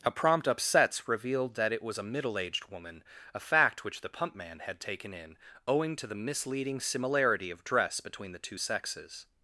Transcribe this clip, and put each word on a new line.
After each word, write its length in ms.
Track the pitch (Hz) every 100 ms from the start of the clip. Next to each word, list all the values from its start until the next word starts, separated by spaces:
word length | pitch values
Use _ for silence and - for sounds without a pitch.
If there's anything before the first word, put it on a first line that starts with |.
A 60 | 123
prompt 380 | - 160 165 143
upsets 600 | 120 - 170 127 - -
revealed 460 | 113 123 131 127
that 160 | 113 110
it 120 | 110
was 160 | 113 104
a 40 |
middle 360 | 101 135 131 104
aged 300 | 90 - -
woman, 340 | 95 82 82 - - -
a 40 | 104
fact 440 | - 160 135 -
which 180 | 104 -
the 80 | -
pump 260 | - 170
man 240 | 101 85 82
had 200 | - 92
taken 340 | - 98 98
in, 240 | 92 80 - - - -
owing 280 | 143 160 156
to 100 | 117
the 80 |
misleading 640 | 104 117 143 131 135 135 135
similarity 720 | - 135 127 143 131 101 92
of 120 | 85
dress 360 | - 123 92 -
between 320 | - - 98
the 80 | 90
two 180 | - 95
sexes. 680 | - 107 - - 80 - - _